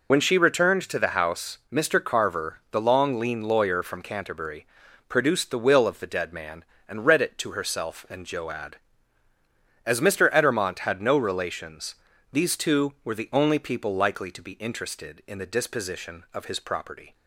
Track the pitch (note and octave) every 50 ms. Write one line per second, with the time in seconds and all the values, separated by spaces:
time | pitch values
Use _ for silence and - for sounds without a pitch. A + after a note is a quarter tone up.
0 | _ _ C3+ D3 - - F#3 F#3 E3+ E3 - - F3 F3+ F#3+ F#3 D#3 - - B2
1 | G#2 F#2 F2 F#2+ F2 E2+ F2 - - - - - _ _ - D3 D#3 - - F3
2 | - - - A2+ G#2+ G2 E2+ E2+ D#2+ - - _ _ _ - A2 A2 A#2 B2+ C3+
3 | C#3+ C#3+ C3 A2 A#2 A#2+ A#2+ A2+ G#2+ G#2+ A2+ A2 G#2 F#2+ F2+ F2+ F2 - - F2+
4 | - - G#2+ G#2 F#2 - E2 E2 D#2+ D#2 D2+ D2+ - _ _ - - - - _
5 | _ _ - B2+ A#2+ D3 F3+ F3 - - - A#2+ A2 C3 C#3+ C3+ A#2 G2+ F2+ -
6 | F#2+ F2+ - F2+ E2+ D#2+ E2+ E2 D#2 D2+ D#2 E2 - _ _ _ _ - G2+ G#2+
7 | G#2+ D3 D#3+ D3 A#2 - _ - - A2+ F2+ G2+ F#2 - - G2 E2 E2 - -
8 | - _ F#2 F#2 F2 - F2+ F2 E2 D#2+ D#2 D#2 D2 D2 - - _ _ _ _
9 | _ _ _ _ _ _ _ _ _ _ _ _ _ _ _ _ _ A#2 A#2+ A#2
10 | D3 G3 F#3+ - F3+ D3+ - D#3 D3+ C#3 A#2+ A2 G2+ F#2 F2 - - A2 G2 F#2
11 | G2+ A#2+ C#3+ D3 A#2+ G2+ F#2 F#2 F2+ F2 - - F2+ D#2+ D#2 D#2 - - - _
12 | _ _ _ _ _ _ - C#3 F3 E3+ - - - F3+ D3 C#3+ C#3+ C#3+ C3+ _
13 | _ A2+ A2 G#2 A2 - - C#3 D3 D3+ D3+ D3 - - B2+ A2+ - G#2 G2 F#2+
14 | G2 G#2 G2+ - G2 F2+ - - F2 - F#2+ _ G#2 A#2 - - F2 - - -
15 | - D2+ D#2 - _ - G2+ G2 F#2+ F2+ - A#2 - - - B2 F#2+ F#2 F2 -
16 | - - E2+ E2 - _ - G2+ - - G2 - _ - F#2 D#2+ - - D2 -
17 | C#2+ - _ _ _